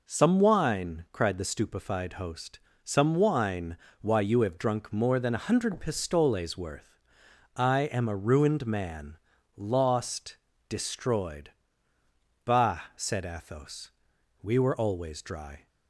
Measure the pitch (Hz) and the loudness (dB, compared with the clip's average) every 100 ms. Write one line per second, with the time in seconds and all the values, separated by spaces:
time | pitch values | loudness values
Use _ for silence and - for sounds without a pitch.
0 | _ - 151 190 202 208 143 98 87 82 | _ 4 6 8 6 6 4 0 -4 -8
1 | 85 - 110 92 95 - 104 98 - 95 | -14 0 0 2 -6 -2 -4 -4 -6 -6
2 | 90 - 90 82 - - _ _ - - | -6 -8 -8 -8 -16 -20 _ _ 0 2
3 | 151 165 214 139 104 90 85 85 - _ | 4 4 2 2 0 -2 -6 -12 -18 _
4 | 104 110 101 120 104 82 117 107 - 104 | 0 2 4 2 2 0 -2 -2 -4 -2
5 | 120 131 123 120 - 240 233 170 - 151 | 0 0 0 -4 0 0 0 -4 -6 -6
6 | - 175 151 98 82 - 82 71 _ _ | 0 2 2 2 -4 -8 -10 -12 _ _
7 | _ _ - - _ - 127 135 151 120 | _ _ -20 -20 _ -2 2 2 0 0
8 | 117 101 104 135 147 151 113 107 90 80 | -2 -2 2 4 4 2 -2 -4 -4 -10
9 | 73 80 _ _ _ - 101 127 131 123 | -14 -18 _ _ _ -12 -2 2 2 2
10 | - - - - _ _ _ 107 - - | -2 -12 -12 -20 _ _ _ -8 -8 -6
11 | 131 110 87 73 73 _ _ _ _ _ | -2 0 -2 -8 -16 _ _ _ _ _
12 | _ _ _ _ - 120 117 85 - - | _ _ _ _ 2 4 4 0 -12 -10
13 | - 104 87 82 - 78 71 - - _ | -6 -4 -6 -12 -12 -16 -14 -16 -18 _
14 | _ _ _ _ 95 123 127 143 110 90 | _ _ _ _ 0 2 2 2 -2 -2
15 | 82 76 - 85 73 73 _ _ | -6 -12 -10 -12 -12 -18 _ _